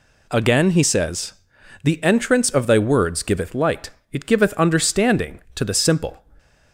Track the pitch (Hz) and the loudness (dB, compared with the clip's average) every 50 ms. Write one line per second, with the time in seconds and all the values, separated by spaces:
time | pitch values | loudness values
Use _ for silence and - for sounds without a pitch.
0 | _ _ _ _ _ _ - 117 110 120 120 135 165 190 170 175 147 - - 101 | _ _ _ _ _ _ -2 0 2 4 2 4 4 4 2 2 2 2 0 0
1 | 85 80 87 - - - - _ _ _ _ _ - - - - - 143 165 156 | -2 -2 -6 -8 -10 -12 -14 _ _ _ _ _ -20 -20 -20 -2 -2 -2 -2 0
2 | - 165 208 233 233 - 254 254 240 - - 139 120 107 113 110 104 117 143 123 | 0 0 0 0 0 0 0 0 0 0 0 0 2 4 2 2 4 2 2 2
3 | 90 85 85 - - - 101 87 87 - - 123 156 165 98 - - - _ _ | 0 0 -4 -6 -4 -4 -4 -4 -4 -6 -4 -2 -2 -2 -2 -4 -10 -20 _ _
4 | _ _ - 139 - - 226 208 214 196 - - 165 170 160 160 - - - 185 | _ _ -10 -10 0 0 2 2 2 0 2 0 0 2 2 0 0 0 0 0
5 | 214 247 214 131 85 69 - - _ - - - 117 101 98 - - - 160 156 | 2 2 2 0 -2 -6 -10 -18 _ -18 -8 -6 -4 -2 -2 -2 -2 -2 -2 -4
6 | - - - - _ _ - - _ _ _ _ _ _ | -4 -8 -10 -14 _ _ -20 -20 _ _ _ _ _ _